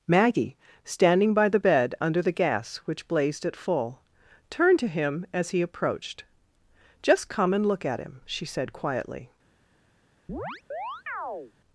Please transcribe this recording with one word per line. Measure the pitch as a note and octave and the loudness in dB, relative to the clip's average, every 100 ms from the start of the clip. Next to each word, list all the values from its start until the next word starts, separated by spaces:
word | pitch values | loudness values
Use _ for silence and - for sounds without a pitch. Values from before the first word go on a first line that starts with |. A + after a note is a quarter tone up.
| - | 2
Maggie, | F3 A#3 E3 G#2+ _ _ _ | 4 4 2 -4 _ _ _
standing | - - F3+ F3+ G#3+ | -14 4 6 6 4
by | G#3+ G#3 | 4 4
the | G#3 | 4
bed | F#3+ D3 B2 - | 4 4 2 -2
under | D#3+ E3 | -2 0
the | F3+ | -2
gas | E3+ E3 G#2+ A2+ - | 0 0 0 -4 -12
which | - D#3 - | -8 -8 -2
blazed | D#3+ C#3+ C#3+ | 0 0 -2
at | F3 - | -8 -6
full, | - D#3+ A#2 C3+ _ _ _ - _ | -2 -2 -2 -8 _ _ _ -20 _
turned | - F4 F4+ | 0 4 4
to | A#3 | 2
him | D#3+ D3 D3 F#3 | 0 -2 -2 -4
as | F3+ E3+ | -4 -2
he | F#3 | 0
approached. | E3+ - D3+ G2+ - - - _ _ _ _ _ _ _ | -2 -2 -2 -2 -10 -16 -20 _ _ _ _ _ _ _
"Just | - F#4+ - | 2 2 2
come | - F#3 | 0 2
and | G3+ G#3 | 2 0
look | G3 | 0
at | D3 A#2+ | -2 -4
him," | - B2+ | -8 -16
she | - - | -12 -10
said | D#3+ - C3 | -6 -6 -6
quietly. | - D3 C3 - - B2+ _ _ _ _ _ _ _ _ _ - C4 C5 - _ D#5 G#5+ C6+ - A4 - F#3 B2+ _ _ | -6 -4 -4 -4 -12 -14 _ _ _ _ _ _ _ _ _ -12 -10 -8 -12 _ -10 -10 -12 -12 -10 -8 -10 -14 _ _